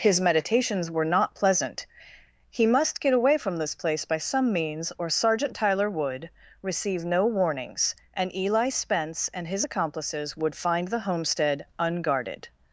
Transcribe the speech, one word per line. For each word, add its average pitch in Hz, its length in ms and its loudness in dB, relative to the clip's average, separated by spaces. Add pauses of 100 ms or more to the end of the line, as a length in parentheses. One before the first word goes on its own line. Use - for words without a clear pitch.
His 185 180 4
meditations 185 680 2
were 160 160 0
not 180 300 2
pleasant. 180 500 0 (640)
He - 160 2
must 254 340 2
get 269 140 2
away 254 240 4
from 185 200 -2
this 156 180 -4
place 156 280 -2
by 160 140 0
some 254 340 0
means, 160 460 -2
or 165 140 -4
Sergeant 226 440 2
Tyler 202 360 2
would, 147 400 -4 (320)
receive 185 420 -2
no 180 220 4
warnings 160 680 0 (220)
and 185 200 -2
Eli 214 340 2
Spence 160 640 -2
and 170 160 -8
his 196 160 -2
accomplices 156 760 -4
would 156 180 0
find 175 320 0
the 220 140 -2
homestead 160 680 0 (140)
unguarded. 156 680 -2 (260)